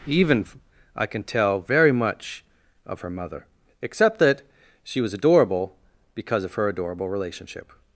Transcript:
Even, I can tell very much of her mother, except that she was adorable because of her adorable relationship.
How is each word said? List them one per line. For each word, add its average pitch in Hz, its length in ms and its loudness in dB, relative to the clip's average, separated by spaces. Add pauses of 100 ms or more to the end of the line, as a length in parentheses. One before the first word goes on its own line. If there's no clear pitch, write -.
Even, 147 380 2 (500)
I 107 100 -2
can 107 180 -8
tell 101 360 0
very 143 320 4
much 120 520 -2 (420)
of 95 160 -10
her 90 80 -10
mother, 87 360 -10 (360)
except 220 380 0
that 143 220 4 (420)
she - 180 -4
was 107 120 -2
adorable 98 640 2 (400)
because 110 280 -4
of 92 120 -10
her 107 120 0
adorable 90 420 -6
relationship. - 640 -10 (240)